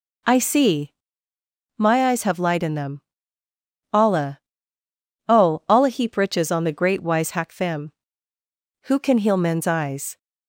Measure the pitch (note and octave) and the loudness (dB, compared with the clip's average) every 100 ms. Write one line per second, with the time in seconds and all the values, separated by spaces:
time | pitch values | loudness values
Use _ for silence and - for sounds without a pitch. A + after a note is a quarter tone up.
0 | _ _ - B3+ - D4 B3+ D3+ C#3+ _ | _ _ 0 0 2 2 2 0 -6 _
1 | _ _ _ _ _ _ _ - G#3+ B3 | _ _ _ _ _ _ _ -2 2 2
2 | C4 B3 G#3 E3+ F3 F3 E3 D3+ C#3 C#3+ | 2 0 -2 -2 -2 -2 -2 -4 -8 -10
3 | _ _ _ _ _ _ _ _ _ G#3 | _ _ _ _ _ _ _ _ _ 2
4 | A3 F3 C#3+ C#3+ _ _ _ _ _ _ | 2 2 -4 -10 _ _ _ _ _ _
5 | _ _ - A3+ F3 D#3 - A3+ C#4 A#3 | _ _ 2 4 4 2 2 4 4 0
6 | A#3 - G3 F#3+ D#3+ E3 E3 D3+ F3+ G3 | -4 -2 -2 -2 -2 0 -2 0 -2 0
7 | E3 D#3+ D#3+ F3+ E3 - F3+ D#3 D3 _ | -2 -2 -2 -6 -8 -6 -6 -6 -10 _
8 | _ _ _ _ _ _ _ _ - C4+ | _ _ _ _ _ _ _ _ -4 -2
9 | - B3 G#3 F#3+ E3+ E3 F3 E3 C#3+ C#3 | 2 2 2 0 0 -2 -2 -2 -4 -8
10 | - - _ _ | -12 -16 _ _